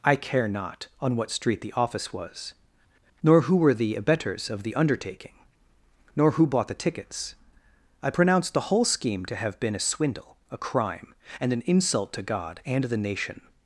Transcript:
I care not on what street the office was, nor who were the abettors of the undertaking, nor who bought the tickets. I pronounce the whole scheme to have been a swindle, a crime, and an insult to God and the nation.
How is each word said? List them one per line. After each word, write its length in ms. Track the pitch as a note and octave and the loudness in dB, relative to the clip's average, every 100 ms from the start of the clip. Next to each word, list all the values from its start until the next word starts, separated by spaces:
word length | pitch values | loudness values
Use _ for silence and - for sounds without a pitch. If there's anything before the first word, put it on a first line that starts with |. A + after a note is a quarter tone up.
I 120 | D3 | 4
care 320 | C#3 - C3 A2 | 2 0 0 0
not 400 | G2+ F#2 - - _ | -4 -8 -12 -18 _
on 160 | C3+ | -2
what 140 | A#2+ A2 | 0 -2
street 320 | - B2 G#2 | -2 -2 -2
the 120 | G#2 | -4
office 380 | - A#2+ G#2 - | -2 -2 -2 -8
was, 420 | F#2 E2+ - - _ _ _ _ _ _ _ | -10 -10 -12 -16 _ _ _ _ _ _ _
nor 200 | D#3 E3 | 6 6
who 140 | C3 | 6
were 180 | F#3 D#3 | 4 4
the 220 | A2+ A2 | 4 0
abettors 540 | G#2+ G#2 D#3+ - F2+ - | 0 2 2 0 -6 -8
of 140 | G#2 | -6
the 100 | G#2 | -4
undertaking, 580 | C3 D#3 B2 G2 F#2+ - _ _ _ _ _ _ _ _ | 0 2 0 -4 -12 -18 _ _ _ _ _ _ _ _
nor 160 | - D#3 | 2 2
who 160 | - D#3+ | 4 4
bought 200 | B2+ G#2+ | 4 -2
the 60 | |
tickets. 600 | B2+ - - - - - - _ _ _ _ _ _ | -4 -4 -6 -12 -12 -12 -14 _ _ _ _ _ _
I 80 | C#3 | -4
pronounce 400 | D#3 F3 F#3 F3 | 2 4 4 2
the 120 | D3 | -4
whole 240 | - G#3 | 0 2
scheme 400 | A#3+ - B2+ G2 F#2 | 2 0 -2 -4 -6
to 80 | |
have 240 | G2+ A2 - | -6 -6 -4
been 160 | A2+ | -4
a 40 | G2+ | -2
swindle, 580 | - - D3+ G2+ - _ _ | -4 -2 -2 -4 -14 _ _
a 80 | A#2 | -12
crime, 560 | - C3+ G#2 E2+ - _ - - | -2 0 0 -6 -14 _ -20 -4
and 140 | B2+ | -2
an 80 | A#2+ C#3+ | -2 4
insult 460 | F3+ F#3 A2+ G2 | 4 4 -2 -2
to 100 | - | -8
God 380 | G2 G#2 E2 F2 | -4 -6 -6 -12
and 200 | - C3 | -2 -2
the 120 | B2+ A2+ | 0 0
nation. 440 | G2+ G2 - - _ _ | 0 -4 -6 -10 _ _